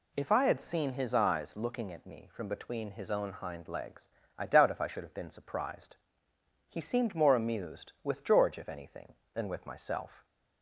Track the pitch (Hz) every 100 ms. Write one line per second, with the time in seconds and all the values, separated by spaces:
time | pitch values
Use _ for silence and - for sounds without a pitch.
0 | _ - 143 226 269 151 - 170 143 131
1 | 123 117 101 80 76 104 117 120 101 85
2 | 95 80 82 - 104 101 - 117 110 101
3 | 98 104 101 95 92 85 82 80 57 -
4 | - _ _ - 98 151 127 87 78 -
5 | 85 - 85 - - 92 73 - - -
6 | _ _ _ _ _ _ _ 170 - 247
7 | 233 165 151 123 113 113 85 73 - _
8 | 143 135 - 208 92 - - 71 71 -
9 | - - _ 110 104 87 - 65 - 85
10 | - - _ _ _ _